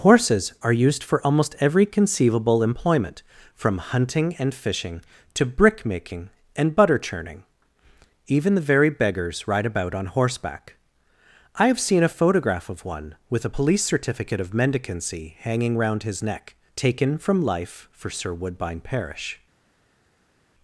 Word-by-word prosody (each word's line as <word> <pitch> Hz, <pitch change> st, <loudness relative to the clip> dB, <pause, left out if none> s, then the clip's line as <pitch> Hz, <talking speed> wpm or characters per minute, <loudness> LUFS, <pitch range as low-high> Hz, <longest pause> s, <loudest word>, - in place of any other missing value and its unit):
Horses 205 Hz, -, +6 dB
are 115 Hz, -, +3 dB
used 130 Hz, +3 st, +3 dB
for -, -, 0 dB
almost 150 Hz, +2 st, +2 dB
every 150 Hz, +8 st, +5 dB
conceivable 120 Hz, -, +3 dB
employment, 120 Hz, -, 0 dB, 0.3 s
from 95 Hz, -, -1 dB
hunting 125 Hz, -, -1 dB
and 135 Hz, 0 st, -2 dB
fishing 95 Hz, -9 st, -5 dB, 0.3 s
to 145 Hz, -, +2 dB
brick 210 Hz, -, +4 dB
making 90 Hz, -3 st, -7 dB, 0.3 s
and 155 Hz, +2 st, +1 dB
butter 210 Hz, +3 st, +6 dB
churning. -, -, -8 dB, 0.8 s
Even 150 Hz, +9 st, +2 dB
the 190 Hz, -, +2 dB
very 145 Hz, 0 st, +5 dB
beggars 100 Hz, -, -2 dB
ride 105 Hz, +1 st, 0 dB
about 105 Hz, -6 st, -3 dB
on 95 Hz, 0 st, -5 dB
horseback. 125 Hz, +7 st, -3 dB, 0.8 s
I 200 Hz, -, +6 dB
have 255 Hz, -1 st, +3 dB
seen 200 Hz, -8 st, +3 dB
a 165 Hz, +1 st, +1 dB
photograph 170 Hz, -, +2 dB
of 95 Hz, 0 st, -12 dB
one, 75 Hz, -3 st, -10 dB
with 115 Hz, -2 st, -3 dB
a -, -, -5 dB
police 165 Hz, +9 st, +2 dB
certificate 135 Hz, -, -2 dB
of 95 Hz, +2 st, -7 dB
mendicancy 95 Hz, -11 st, -3 dB
hanging 115 Hz, +1 st, -2 dB
round 110 Hz, -2 st, -1 dB
his 105 Hz, -3 st, -6 dB
neck, 105 Hz, -4 st, -7 dB, 0.2 s
taken 135 Hz, +3 st, +1 dB
from 185 Hz, +2 st, 0 dB
life 85 Hz, 0 st, -6 dB
for -, -, -11 dB
Sir 90 Hz, -, -6 dB
Woodbine 85 Hz, -2 st, -7 dB
Parish. -, -, -7 dB
125 Hz, 145 wpm, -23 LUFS, 95-155 Hz, 0.8 s, Horses